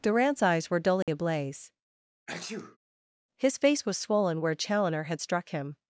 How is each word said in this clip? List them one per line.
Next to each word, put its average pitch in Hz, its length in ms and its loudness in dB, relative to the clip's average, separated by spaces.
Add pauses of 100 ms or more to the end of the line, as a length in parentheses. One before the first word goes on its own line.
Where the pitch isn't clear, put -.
Durant's 240 400 2
eyes 170 300 2
were 175 80 2
dully 185 320 2
ablaze. 151 600 -4 (1700)
His 262 200 0
face 285 300 2
was 196 100 -2
swollen 185 440 0
where 160 160 0
Challoner 175 480 0
had 156 180 -6
struck - 300 -4
him. 147 260 -6 (200)